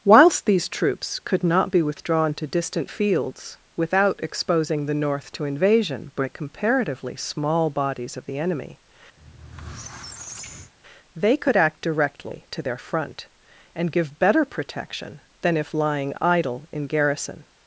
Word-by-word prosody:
Whilst 295 - +9
these 190 -4 +4
troops - - -2
could 185 -2 -1
not 175 +2 +3
be 180 -3 +4
withdrawn 155 +1 0
to 155 +1 -6
distant 170 +2 -2
fields 205 - -2 0.2
without 190 +4 +2
exposing 160 -2 -1
the 150 - -1
North 145 -1 -2
to 150 - -5
invasion 155 - +1
by 135 -1 -1
comparatively 150 - -2
small 160 +2 0
bodies 135 -4 -3
of 130 - -10
the 135 0 -7
enemy, 165 -1 -4 2.4
they 210 +9 +4
could 285 -3 +2
act 155 -1 +4
directly 150 -4 -2
to - - -6
their - - -4
front, - - -6 0.5
and 170 0 -2
give 155 -3 -2
better 210 +12 +5
protection - - -8 0.2
than 170 -2 +2
if 150 +1 -4
lying 150 -3 -1
idle 160 -6 +1
in 150 -2 -5
garrison. 145 0 -1
155 Hz, 135 wpm, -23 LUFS, 145-180 Hz, 2.4 s, Whilst